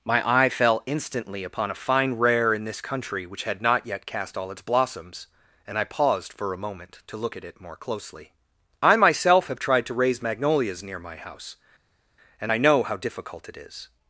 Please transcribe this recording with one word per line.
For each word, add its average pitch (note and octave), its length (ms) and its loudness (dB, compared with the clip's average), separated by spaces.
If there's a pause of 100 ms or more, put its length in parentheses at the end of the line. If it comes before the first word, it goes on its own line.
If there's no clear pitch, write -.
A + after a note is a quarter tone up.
My A#2 240 2
eye B2+ 220 6
fell A#2 380 4
instantly A2+ 560 -4
upon G2+ 260 -4
a F#2+ 60 -4
fine C3+ 380 0
rare A#2 420 4
in G#2+ 80 -6
this G#2+ 180 -8
country G2+ 460 -6
which F#2+ 160 -10
had G2+ 180 -4
not A#2 240 2
yet G#2 220 -8
cast G2+ 280 -6
all F#2+ 140 -6
its G2 140 -12
blossoms, A2+ 640 -2 (400)
and G#2 100 -6
I G#2+ 60 0
paused A#2 500 0
for G2 200 -4
a F#2 100 -8
moment F#2 420 -12
to - 120 -12
look A2+ 200 -6
at F2+ 80 -12
it E2+ 160 -16
more E2+ 140 -14
closely. - 580 -10 (480)
I F3 140 8
myself F3+ 520 4
have C3 120 -6
tried B2+ 260 2
to - 80 -8
raise B2+ 300 0
magnolias A#2 580 0
near G2 160 -10
my E2+ 200 -12
house, - 380 -14 (840)
and A2 120 -2
I A2+ 60 4
know C3+ 260 6
how G#2+ 140 -2
difficult - 540 -8
it - 80 -16
is. - 320 -16 (180)